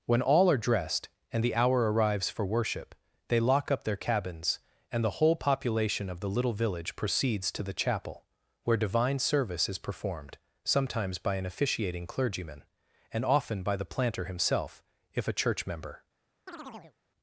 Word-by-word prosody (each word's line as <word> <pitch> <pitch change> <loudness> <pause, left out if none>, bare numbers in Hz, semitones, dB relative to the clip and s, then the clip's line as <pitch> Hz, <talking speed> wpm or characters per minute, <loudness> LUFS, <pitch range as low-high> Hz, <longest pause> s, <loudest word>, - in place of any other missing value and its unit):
When 120 +1 +3
all 165 +8 +7
are 150 - +5
dressed, 110 -8 0 0.2
and 115 -1 0
the 120 -1 +1
hour 120 -1 +4
arrives 105 -3 +2
for 105 - -3
worship, 110 +3 -2 0.3
they 120 - +3
lock 130 +5 +3
up 140 -4 0
their 110 - -1
cabins, 90 -8 -1 0.3
and 120 -1 0
the 110 -3 0
whole 160 +1 +5
population 110 - 0
of 90 -1 -7
the 100 - -3
little 120 +4 0
village 100 -6 -2
proceeds 105 -3 +1
to - - -5
the 95 -1 -6
chapel, 85 - -2 0.4
where 115 -1 +3
divine 115 +6 +1
service 125 - +2
is 95 - -3
performed, 90 -8 -7 0.3
sometimes 115 - +1
by 95 +3 -1
an 95 -1 -3
officiating 90 -5 -1
clergyman, 90 - -4 0.5
and 115 +2 -2
often 120 -8 +2
by 100 +2 0
the 100 0 -5
planter 120 -8 -2
himself, 90 -2 0 0.3
if - - -3
a - - 0
church - - 0
member. 85 -2 -8
110 Hz, 165 wpm, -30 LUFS, 95-120 Hz, 0.5 s, all